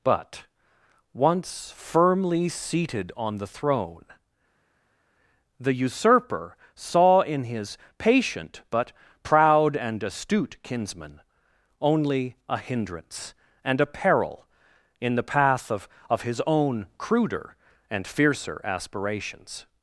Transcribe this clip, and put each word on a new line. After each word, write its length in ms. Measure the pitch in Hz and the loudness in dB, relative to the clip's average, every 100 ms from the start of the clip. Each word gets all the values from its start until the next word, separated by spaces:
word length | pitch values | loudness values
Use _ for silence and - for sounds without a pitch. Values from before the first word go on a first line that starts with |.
But, 420 | 135 90 - - - _ _ _ _ _ _ | 2 0 -2 -20 -20 _ _ _ _ _ _
once 580 | 117 147 180 160 - - | 2 2 2 -4 -14 -16
firmly 760 | - - 160 175 185 180 170 175 | -18 0 4 4 4 0 0 -2
seated 600 | - - 165 170 113 90 - | -4 -4 -2 -2 -4 -6 -6
on 200 | 110 104 | -6 -6
the 100 | 101 | -8
throne, 580 | - 147 131 87 85 _ - _ _ _ _ _ _ _ _ _ _ _ _ _ _ | -4 0 0 -2 -10 _ -20 _ _ _ _ _ _ _ _ _ _ _ _ _ _
the 140 | 131 | -2
usurper 840 | 127 127 - 220 247 - 82 85 _ _ - | 0 -2 2 4 4 2 -8 -8 _ _ -18
saw 460 | - 175 180 185 | 0 4 6 6
in 220 | - 147 | 4 -4
his 340 | 120 117 104 - _ _ | -4 -6 -8 -12 _ _
patient 640 | 220 262 - 92 80 - _ | 2 2 2 -8 -12 -18 _
but 220 | 113 123 _ _ _ | -2 -2 _ _ _
proud 540 | - 156 156 151 151 143 | 2 6 8 6 4 0
and 260 | 117 110 | -4 -4
astute 580 | 104 - - 214 151 - | -6 -8 -2 -2 -2 -8
kinsman 580 | - 123 104 90 73 76 _ _ _ _ _ _ | -10 -8 -8 -10 -16 -18 _ _ _ _ _ _
only 560 | 147 156 143 135 127 - - | 0 2 2 -2 -4 -10 -6
a 100 | 117 | -6
hindrance 760 | - 123 98 85 _ - - _ _ _ | -4 -4 -4 -8 _ -16 -16 _ _ _
and 180 | 135 131 | -2 0
a 60 | 147 | 0
peril 600 | - 190 143 80 - _ _ _ _ _ _ | 0 2 2 2 -6 _ _ _ _ _ _
in 140 | 123 | -2
the 80 | 120 | -2
path 480 | - 143 139 131 - | 0 2 4 2 -2
of 180 | 104 - _ _ | -8 -8 _ _
of 140 | 117 | -2
his 180 | 120 117 - | -2 -4 0
own 400 | 156 143 117 95 _ | 0 0 -2 -8 _
cruder 580 | - 233 202 85 - _ _ _ _ | -2 0 0 -4 -10 _ _ _ _
and 160 | 104 92 | -6 -4
fiercer 540 | - 147 135 - 78 | 0 2 0 -8 -8
aspirations. 1000 | 101 92 - 104 101 104 - - 95 - - _ | -6 -6 -8 -6 -6 -6 -10 -14 -18 -18 -20 _